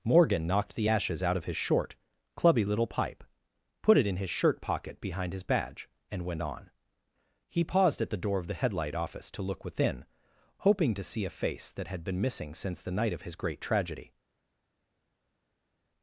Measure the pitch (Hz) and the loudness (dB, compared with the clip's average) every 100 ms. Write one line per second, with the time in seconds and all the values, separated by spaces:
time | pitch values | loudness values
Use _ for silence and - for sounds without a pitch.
0 | 110 156 139 92 82 98 - - 104 113 | 6 6 6 4 2 0 0 0 2 2
1 | - 80 90 90 82 80 - 139 76 - | 0 0 0 0 -2 -4 0 0 0 -10
2 | _ _ _ - 170 131 101 104 117 - | _ _ _ 2 4 4 2 0 0 -2
3 | 87 - - _ _ _ _ _ - 196 | -4 -6 -20 _ _ _ _ _ 4 6
4 | 104 92 95 - 165 - - 82 - - | 4 0 -4 2 2 2 -4 -4 -4 -8
5 | 95 87 92 95 - 123 62 - - _ | -6 -4 -4 -4 -2 -2 -2 -12 -20 _
6 | _ 95 87 82 78 60 92 _ _ _ | _ -6 -4 -2 -4 -6 -14 _ _ _
7 | _ _ _ _ _ 170 170 190 185 - | _ _ _ _ _ -4 0 4 2 2
8 | 113 98 101 98 87 92 123 95 76 82 | -2 -2 0 -2 -2 -2 0 0 -2 -2
9 | 82 - - - 95 95 90 - 131 65 | -4 -6 -8 -6 -4 -4 -6 -2 -2 -2
10 | - _ _ _ _ _ 196 208 147 98 | -12 _ _ _ _ _ 2 4 2 2
11 | 95 113 95 - 90 71 - - 92 92 | 0 0 -2 -2 -4 -2 -6 -6 -8 -6
12 | 85 92 123 - 76 76 95 90 - 92 | -4 -2 0 0 -2 -4 -2 -4 -4 -2
13 | 113 85 - 82 90 76 - 107 87 73 | -2 -2 -6 -4 -4 -4 -2 0 0 -8
14 | - _ _ _ _ _ _ _ _ _ | -12 _ _ _ _ _ _ _ _ _
15 | _ _ _ _ _ _ _ _ _ _ | _ _ _ _ _ _ _ _ _ _